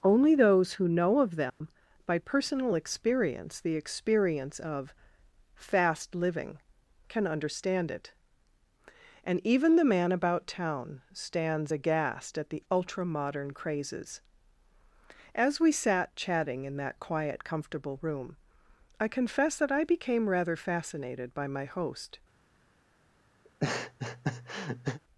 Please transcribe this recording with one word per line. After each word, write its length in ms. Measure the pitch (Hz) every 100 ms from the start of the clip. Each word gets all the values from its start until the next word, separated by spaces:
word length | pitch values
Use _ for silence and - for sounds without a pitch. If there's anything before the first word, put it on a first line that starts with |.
Only 300 | 190 220 294
those 380 | 302 220 190 185
who 140 | - 180
know 320 | 170 175 269
of 160 | 240
them 340 | 165 127 _ 156 _ _ _
by 120 | - 170
personal 580 | - 277 - 269 254
experience 880 | 170 - - 226 254 175 - 87 -
the 160 | 170 156
experience 840 | - - - 220 190 151 135 -
of 360 | 165 143 135 - - _ _ _ _
"fast 640 | - - 196 175 156 - 175
living" 440 | 180 165 - 151 _ _ _ _ _
can 180 | 226 190
understand 640 | 156 151 - 190 185 165
it. 220 | - - _ _ _ _ _ _ _ - - - - -
And 160 | 180
even 320 | 220 254 320 330
the 80 |
man 300 | 294 185 175
about 340 | 185 175 175 -
town 540 | - 170 143 - 139 _
stands 600 | - - 170 160 156 151
aghast 680 | 151 160 156 143 - - -
at 140 | 147
the 120 | 156 _
ultra 340 | 185 180 -
modern 460 | 175 151 143 143 139
crazes. 720 | 139 165 147 139 117 - - _ _ _ _ _ _ _ _ _ - -
As 240 | - 254 285
we 120 | 320
sat 440 | 294 226 185 -
chatting 500 | - - 170 147 127
in 120 | 139 139
that 220 | 139 -
quiet 440 | - 160 151 -
comfortable 560 | - 160 - 151 143 135
room, 340 | 160 143 123 - _ _ _ _ _ _
I 80 | 220
confess 500 | 262 247 - 302 -
that 160 | 285
I 120 | 277 311
became 440 | 339 - 233 214
rather 280 | 180 170 165
fascinated 760 | - 175 - 156 127 127 123
by 140 | - 143
my 160 | 139
host. 560 | 143 190 160 - - - _ _ _ _ _ _ _ _ _ _ _ _ _ _ 143 - - _ 123 - 151 - - - 180 - - 123 _